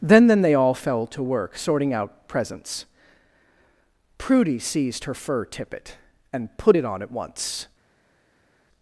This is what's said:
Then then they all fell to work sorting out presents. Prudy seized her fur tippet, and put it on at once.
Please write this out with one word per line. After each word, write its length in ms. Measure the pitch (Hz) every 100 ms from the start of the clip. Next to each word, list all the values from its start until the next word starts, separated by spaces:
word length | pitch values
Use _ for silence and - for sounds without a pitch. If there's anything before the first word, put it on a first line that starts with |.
Then 260 | 160 220 240
then 140 | 214
they 140 | 175
all 180 | 139 131
fell 320 | 131 151 120 117
to 140 | -
work 360 | 131 127 92 -
sorting 360 | - 147 139
out 340 | 117 104 _ -
presents. 580 | 139 110 85 - - - _ _ _ _ _ _ _ _ _ _ _ _ _
Prudy 400 | - 262 185 120
seized 460 | - 160 131 -
her 100 | -
fur 320 | 123 - 131
tippet, 500 | 95 - 123 - - - _ _ _
and 220 | 131 113 -
put 200 | 220 180
it 100 | 123
on 160 | 95
at 100 | 104
once. 580 | 120 85 - - - - _ _ _ _ _ _ _ _ _ _ _